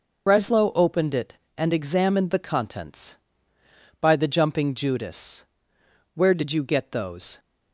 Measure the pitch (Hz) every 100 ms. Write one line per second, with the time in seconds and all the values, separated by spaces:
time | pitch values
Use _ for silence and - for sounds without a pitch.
0 | _ _ - 208 202 226 214 - 175 175
1 | 156 135 113 - _ - 165 160 143 180
2 | 190 196 185 185 - 143 107 - 80 -
3 | - - _ _ _ _ _ _ _ _
4 | 160 156 147 165 156 156 143 131 139 127
5 | 101 - - - _ _ _ _ _ _
6 | _ 156 190 175 151 156 135 143 - 123
7 | 95 87 - - _ _ _